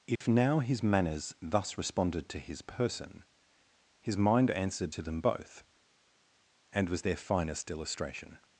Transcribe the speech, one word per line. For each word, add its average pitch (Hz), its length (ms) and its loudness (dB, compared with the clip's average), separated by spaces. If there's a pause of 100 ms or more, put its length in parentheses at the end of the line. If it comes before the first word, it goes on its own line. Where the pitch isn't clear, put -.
If - 200 0
now 123 320 4
his 123 220 0
manners 92 600 2
thus 98 360 0
responded 90 540 0
to - 80 -8
his - 240 -10
person, - 640 -4 (760)
his 107 160 -4
mind 110 340 6
answered 95 440 -2
to - 100 -8
them 80 200 -4
both, - 420 -4 (1080)
and 98 160 2
was 90 140 -2
their 90 140 0
finest 85 540 -4
illustration. 78 680 -8 (220)